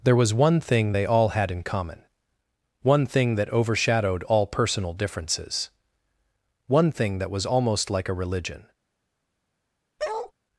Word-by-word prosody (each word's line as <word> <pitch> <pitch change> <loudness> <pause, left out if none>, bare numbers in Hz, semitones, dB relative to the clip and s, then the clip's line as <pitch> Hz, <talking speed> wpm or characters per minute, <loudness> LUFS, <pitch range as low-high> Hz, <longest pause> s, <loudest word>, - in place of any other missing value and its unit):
There 125 -1 +6
was 120 -3 +4
one 155 +8 +5
thing 110 -8 +1
they 100 0 0
all 115 -1 +4
had 100 -4 -1
in 90 -1 -7
common, 90 -4 -7 0.8
one 140 +1 +5
thing 125 -3 +1
that 105 0 -2
overshadowed 115 -4 +1
all 105 -2 +2
personal 100 -6 -1
differences. 85 -4 -4 1.0
One 160 +5 +4
thing 110 -8 -3
that 95 +1 -5
was 100 -1 -3
almost 120 -5 +1
like 95 -2 -3
a 95 - -2
religion. 90 -1 -7
105 Hz, 135 wpm, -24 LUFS, 95-120 Hz, 1.0 s, There